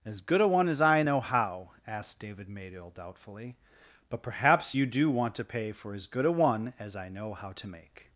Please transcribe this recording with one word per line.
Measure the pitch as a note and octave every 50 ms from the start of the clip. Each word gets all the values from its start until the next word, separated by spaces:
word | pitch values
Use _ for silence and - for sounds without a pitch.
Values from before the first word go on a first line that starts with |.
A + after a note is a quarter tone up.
| _
"As | A2 G#2 F#2+
good | - - E3+ G3
a | G#3+
one | G3+ F3+ F3+ F3+
as | E3+ D#3 C#3
I | D#3 D#3 D#3 D#3
know | D3+ D3 C#3+ C3+
how?" | A#2 - B2+ B2 A2 G2 F2+ F#2 F#2 F2 - _ _
asked | A#2 A2 G#2+ G2+ - - _
David | G#2+ G#2 G#2 F#2+ G2+
Maydole, | G2 G2+ G2+ F#2+ F#2 F#2 F2+ F2 F2+ F2
doubtfully, | - F2 F2+ F#2+ - - A2 G2 G#2 A#2 B2 A#2+ _ _ _ _ _ - - - _ _ _
"but | - - -
perhaps | A#2+ G2+ G2 A#2 C#3+ E3 D#3+ - - -
you | C3+ C#3
do | B2+ A2+ C3 D3+ D#3
want | C3 A#2+ A#2+ A#2 -
to | - A2+
pay | - - A#2 A2 G#2+
for | G#2+ - - G#2+ G2+
as | G2 F#2+
good | - - B2+ C3
a | E3
one | E3+ E3+ D#3+ C#3 A2+ G#2+ A2 B2 B2 -
as | G#2+ G#2 G2
I | G2 F#2 F#2+
know | F#2+ G2 G#2+ A2 G2+
how | - G#2 G2 F#2
to | - -
make." | G2+ F2+ E2 E2 _ _ - - _ _